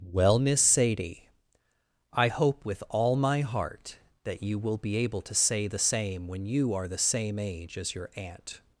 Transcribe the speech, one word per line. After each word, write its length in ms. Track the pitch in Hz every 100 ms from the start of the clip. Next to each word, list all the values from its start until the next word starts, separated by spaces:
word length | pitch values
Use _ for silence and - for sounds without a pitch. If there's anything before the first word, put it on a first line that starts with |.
"Well, 360 | 90 92 92 117
Miss 220 | 139 143
Sadie, 680 | - - 120 104 87 - - _ _ _ _ _ _ _ _
I 160 | - 120
hope 380 | - 147 139
with 180 | 110 98 -
all 260 | 107 120
my 260 | 131 139 143
heart 560 | 139 110 82 - - - _ _
that 180 | - 92
you 160 | 101 104
will 200 | 110 110
be 200 | 104 104
able 240 | 120 104
to 120 | -
say 340 | 101 - 107 101
the 120 | 98
same 480 | - 113 104 92 90
when 180 | 92
you 280 | 98 135 131
are 140 | 95 92
the 100 | 92
same 400 | - 120 107 104
age 400 | 104 82 82 -
as 180 | 90
your 140 | 92 87
aunt. 460 | - 92 90 - - _ _